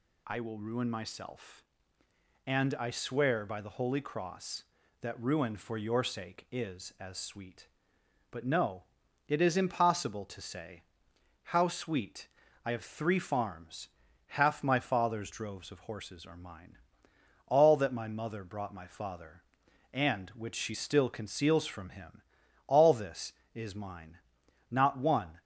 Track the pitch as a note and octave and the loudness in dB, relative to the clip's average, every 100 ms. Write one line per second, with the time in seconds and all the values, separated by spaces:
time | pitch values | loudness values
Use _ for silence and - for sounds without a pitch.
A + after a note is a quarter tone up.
0 | _ _ - A2 A2+ G#2+ G#2+ A#2 A#2+ A2+ | _ _ -6 -6 -4 -6 -4 -2 0 -2
1 | A2 - F#2+ - - - _ _ _ _ | -6 -10 -12 -14 -20 -20 _ _ _ _
2 | _ _ _ _ - C3+ C3+ C3 A#2+ - | _ _ _ _ -2 2 2 0 -4 -4
3 | - C3 C#3+ A2+ G2+ G#2+ G2+ - B2 C#3 | -2 2 4 2 -2 -8 -8 -4 -2 -2
4 | C#3 A2 F2+ - - - _ _ _ _ | -4 -8 -8 -10 -12 -12 _ _ _ _
5 | A#2 A#2+ A#2+ D#3 A#2+ G#2+ - A2+ G#2+ A#2+ | -8 -4 0 2 2 -4 -6 -6 0 2
6 | B2 - F2+ - - B2+ G#2 F2+ - _ | 0 -6 -10 -14 -8 -6 -6 -8 -14 _
7 | F#2+ F#2 - G2+ F#2 - - _ _ _ | -12 -10 -12 -12 -16 -18 -20 _ _ _
8 | _ _ _ A#2+ B2 E3 B2+ F#2 _ _ | _ _ _ -6 0 2 2 -2 _ _
9 | _ _ _ D3 F3 E3+ F#3 - F3 E3+ | _ _ _ 2 4 4 0 4 4 4
10 | B2 G2+ G2 - - F#2 E2+ F2 _ _ | -4 -6 -10 -12 -12 -12 -12 -18 _ _
11 | _ _ _ _ - F3 F3 - - D3+ | _ _ _ _ 0 2 2 0 -2 -2
12 | G2 - - _ _ _ A#2+ A#2+ - - | -2 -12 -20 _ _ _ -4 -4 -6 -2
13 | D3+ F#3 - C3 A2 E2+ E2 - - _ | 2 2 2 0 0 -6 -16 -16 -16 _
14 | _ _ _ - D3 D3 C#3 B2+ - B2 | _ _ _ 4 4 4 2 2 4 2
15 | A#2 A2 G2 - G#2+ G2 - F#2 - G#2 | 2 0 -6 -8 -8 -8 -12 -14 -10 -10
16 | - F2 F2 F2 F2 E2 E2+ - _ _ | -10 -16 -16 -14 -14 -16 -18 -20 _ _
17 | _ _ _ _ _ C3 D3+ D3+ C3+ A#2+ | _ _ _ _ _ 8 10 8 4 0
18 | A2 A2 A2+ G#2 F2+ G#2 G2+ F#2+ F2+ - | -4 -4 -6 -6 -8 -6 -6 -8 -14 -8
19 | G#2 F2 D#2+ F2+ _ _ _ _ _ B2+ | -8 -6 -14 -20 _ _ _ _ _ 0
20 | C#3+ G#2 F#2 - A2+ - - G#2+ - D3 | 0 0 -6 -8 -8 -6 -6 -6 4 4
21 | B2+ - G#2+ - D3 D#3+ D3+ - F2+ G2+ | 4 -2 -8 0 4 4 2 -10 -12 -12
22 | E2 - _ _ _ _ - C#3 E3 A#2+ | -14 -16 _ _ _ _ 4 8 8 8
23 | F#2+ D#2+ - _ _ A2+ A2 G2 G2 F2 | 0 -8 -12 _ _ -8 -8 -8 -10 -10
24 | D#2+ D#2+ _ _ _ _ _ B2 C3+ C3+ | -14 -20 _ _ _ _ _ 4 4 4
25 | C#3+ C3+ F2 D#2+ | 2 2 0 -14